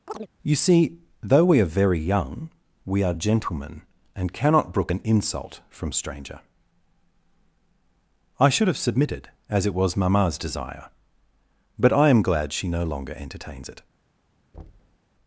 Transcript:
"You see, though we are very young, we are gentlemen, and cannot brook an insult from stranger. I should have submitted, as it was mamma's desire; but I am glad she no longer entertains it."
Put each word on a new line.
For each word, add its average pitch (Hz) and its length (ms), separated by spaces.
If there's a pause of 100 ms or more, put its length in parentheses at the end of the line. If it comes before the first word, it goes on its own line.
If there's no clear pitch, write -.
(420)
"You 151 120
see, 170 420 (240)
though 139 240
we 160 160
are 95 40
very 90 340
young, 87 500 (360)
we 98 180
are 90 100
gentlemen, 82 720 (340)
and 92 180
cannot 147 400
brook 92 180
an 90 140
insult - 580 (100)
from 76 220
stranger. - 480 (2000)
I - 120
should 220 180
have 151 80
submitted, 110 540 (180)
as 101 160
it 101 100
was 92 220
mamma's 95 400
desire; 69 540 (880)
but 117 140
I 147 180
am 117 120
glad 78 300
she - 160
no 85 160
longer 69 300
entertains 67 540
it." - 140 (1400)